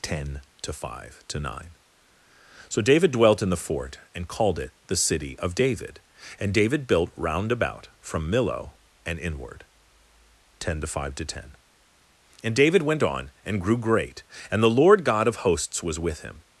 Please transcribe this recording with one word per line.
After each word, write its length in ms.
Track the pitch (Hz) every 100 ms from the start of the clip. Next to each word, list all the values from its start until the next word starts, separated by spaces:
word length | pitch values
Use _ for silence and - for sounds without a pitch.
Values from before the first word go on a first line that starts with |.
Ten 400 | - 80 71 69 - _
to 100 | -
five 500 | 73 65 60 50 - -
to 120 | 76
nine 380 | 69 - 85 - _ _ _ _ _ _ - - -
So 120 | -
David 300 | 113 151 180
dwelt 300 | 120 110 107
in 80 | 98
the 80 | 87
fort, 420 | - 71 65 - -
and 140 | 85 87
called 320 | - 107 78
it 120 | 65 _ -
the 80 |
city 420 | 92 - 80 71 65
of 160 | 87
David. 460 | 90 131 110 - - _ _ - -
And 140 | 101
David 340 | 101 107 151 131
built 240 | 90 87
round 360 | - 82 80 107
about 380 | 120 69 53 - _
from 320 | - 82 78
Millo 400 | 117 98 60 - _ _ _
and 140 | - 82
inward. 460 | 85 71 60 - - _ _ _ _ _ _ _ _ _
Ten 220 | - 78
to 60 | 78
five 280 | 76 69
to 100 | 69
ten 300 | 80 - 69 76 _ _ _ _ _ _ _ -
And 120 | 113
David 260 | 110 151 190
went 220 | 151 156
on, 280 | 104 67 65 _
and 160 | - 104
grew 160 | 92 120
great, 460 | 110 110 76 - - - -
and 120 | 101
the 120 | 113
LORD 280 | 117 170 208
God 240 | 135 107 113
of 100 | 113
hosts 460 | 98 82 - -
was 160 | 85 85
with 220 | 82 76
him. 220 | 57 - _ _